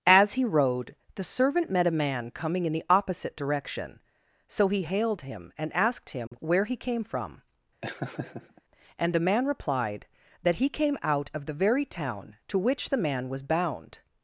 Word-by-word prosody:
As 195 +3 +9
he 260 0 +1
rode, 130 - +1 0.2
the 190 - -4
servant 275 - +3
met 180 -2 +3
a 165 -2 +2
man 135 -6 -1
coming 170 +5 -2
in 160 - -1
the 160 - -2
opposite 185 -1 +3
direction. 145 -1 -4 0.5
So 205 - +3
he 195 -1 0
hailed 205 +3 -1
him 110 -11 -11
and 155 0 -5
asked 220 +7 +2
him 120 -2 -7
where 175 +5 +2
he 250 - -3
came 235 -1 -3
from. 220 - -7 1.5
And 170 +1 0
the 170 - +3
man 200 +9 +3
replied 130 - -2 0.4
that 175 -1 +3
he 270 +3 +2
came 290 -1 0
out 145 -1 0
of 145 -2 -6
the 155 - -4
very 215 - +2
town 120 - -6
to 195 - 0
which 250 +8 +1
the 275 - +2
man 135 - -1
was 135 +1 -5
bound. 160 +1 -2
175 Hz, 175 wpm, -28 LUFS, 140-210 Hz, 1.5 s, As